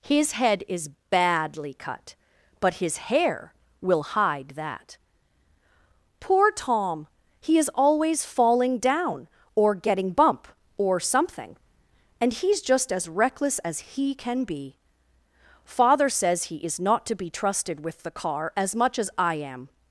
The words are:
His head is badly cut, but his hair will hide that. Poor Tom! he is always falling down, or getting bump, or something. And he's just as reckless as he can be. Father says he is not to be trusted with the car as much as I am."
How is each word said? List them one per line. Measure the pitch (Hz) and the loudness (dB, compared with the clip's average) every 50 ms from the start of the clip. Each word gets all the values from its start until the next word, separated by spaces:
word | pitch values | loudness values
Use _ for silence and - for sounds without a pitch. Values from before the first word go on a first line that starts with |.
His | _ - 294 294 302 294 - | _ 2 2 2 2 0 0
head | 226 254 226 208 190 - | 0 2 2 2 0 -2
is | - 190 175 156 147 135 _ _ _ | -8 -6 -8 -8 -10 -14 _ _ _
badly | - 180 180 175 175 160 156 151 143 151 147 143 131 | 2 2 4 2 2 0 -2 -4 -8 -10 -12 -12 -12
cut, | _ - - 123 - _ - - _ _ _ _ _ _ _ _ _ | _ -12 -12 -12 -12 _ -20 -20 _ _ _ _ _ _ _ _ _
but | - 185 - | 0 0 0
his | - 185 160 - | 0 -4 -4 -4
hair | - - - 226 302 349 277 156 - - - _ _ _ _ _ _ | -6 -4 0 2 2 2 2 -2 -4 -12 -18 _ _ _ _ _ _
will | - 185 180 156 147 | 0 2 2 2 0
hide | - - 214 208 175 147 143 135 143 139 | -4 -2 0 0 0 0 -4 -8 -14 -12
that. | 151 156 151 113 - _ - - _ _ _ _ _ _ _ _ _ _ _ _ _ _ _ _ _ _ _ _ _ _ _ _ _ | -10 -8 -8 -10 -12 _ -20 -20 _ _ _ _ _ _ _ _ _ _ _ _ _ _ _ _ _ _ _ _ _ _ _ _ _
Poor | - - 381 381 403 427 | -2 2 4 4 4 4
Tom! | 415 - - - 240 214 196 180 165 156 151 _ _ _ _ _ _ _ | 2 0 -2 -2 0 0 0 -4 -6 -6 -10 _ _ _ _ _ _ _
he | - - 320 | -2 2 2
is | 320 302 269 - | 2 2 0 0
always | 233 269 294 311 302 320 320 330 294 - | 4 4 4 4 4 2 0 0 -2 -4
falling | - - - 240 233 240 247 247 254 254 | -4 0 2 4 4 4 4 2 0 0
down, | 220 240 254 277 330 359 285 165 139 120 _ _ _ _ _ _ | 0 0 0 0 0 -2 -4 -4 -6 -12 _ _ _ _ _ _
or | 220 208 208 202 | 2 2 2 2
getting | 180 - 226 196 185 190 190 | 0 0 0 0 0 0 0
bump, | 170 - 311 311 131 - - - _ _ _ _ _ | 4 6 4 4 4 0 -10 -20 _ _ _ _ _
or | - 202 190 185 175 | -2 0 0 0 0
something. | - - - 262 339 349 - - 117 90 - _ _ _ _ _ _ _ _ _ _ _ _ _ | 0 0 2 2 0 0 -4 -14 -14 -14 -18 _ _ _ _ _ _ _ _ _ _ _ _ _
And | 233 247 233 | 0 0 0
he's | - - 370 403 403 | 0 0 0 0 0
just | - - 254 262 - - | 2 2 2 2 2 -2
as | 190 185 - 165 | -4 -4 -4 -6
reckless | 160 190 220 262 - - 285 285 269 - | 0 0 0 0 0 -2 -2 -2 -2 -2
as | - 170 160 - | -4 -6 -6 -6
he | - - - - 277 277 269 | -12 -10 -6 -4 -2 -2 -4
can | - - 247 240 254 262 | -6 -6 -6 -4 -4 -4
be. | 196 165 143 139 135 - _ _ _ _ _ _ _ _ _ _ _ _ _ _ _ _ _ _ | -4 -6 -8 -8 -14 -16 _ _ _ _ _ _ _ _ _ _ _ _ _ _ _ _ _ _
Father | - - - 240 240 277 285 285 | -10 2 2 6 6 6 4 4
says | 269 - - - 175 175 170 - | 0 0 0 2 0 0 0 -2
he | - 165 | -8 -8
is | 151 - 165 - - | -8 -6 -6 -6 -2
not | 180 196 226 233 - | 2 2 2 0 0
to | - 226 | -6 -6
be | 180 190 165 | -6 -6 -10
trusted | - - - 196 196 - - 185 160 147 151 | -6 -2 -2 0 0 -2 -4 -4 -8 -6 -8
with | 165 - _ - | -10 -10 _ -14
the | 165 | -12
car | _ - - 165 143 147 156 - _ | _ -6 -6 -4 -4 -4 -6 -4 _
as | 196 196 185 - | -2 -4 -2 0
much | 226 240 254 254 - | 0 0 0 0 -2
as | 208 - _ | -4 -4 _
I | - 180 170 165 | -2 0 0 0
am." | 151 147 139 131 123 127 139 _ _ _ _ | -2 -6 -10 -12 -14 -16 -16 _ _ _ _